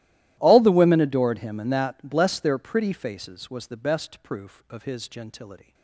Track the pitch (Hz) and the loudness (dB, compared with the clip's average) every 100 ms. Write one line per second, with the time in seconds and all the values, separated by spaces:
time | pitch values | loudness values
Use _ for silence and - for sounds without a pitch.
0 | _ _ _ _ 151 233 220 180 175 165 | _ _ _ _ 6 8 8 6 6 4
1 | 143 131 123 107 113 107 113 135 135 - | 2 0 -2 -2 -8 -8 -4 -4 -4 -8
2 | 135 147 185 - 156 135 - 226 208 180 | -6 0 0 0 -4 -4 -4 -4 -4 -6
3 | 123 98 - 90 - 123 - 113 135 156 | -10 -12 -16 -20 -16 -16 -14 -10 -6 -6
4 | - - _ 107 98 _ _ 117 - 123 | -8 -20 _ -14 -14 _ _ -14 -12 -12
5 | - 120 110 - 107 95 _ _ | -12 -16 -16 -18 -20 -20 _ _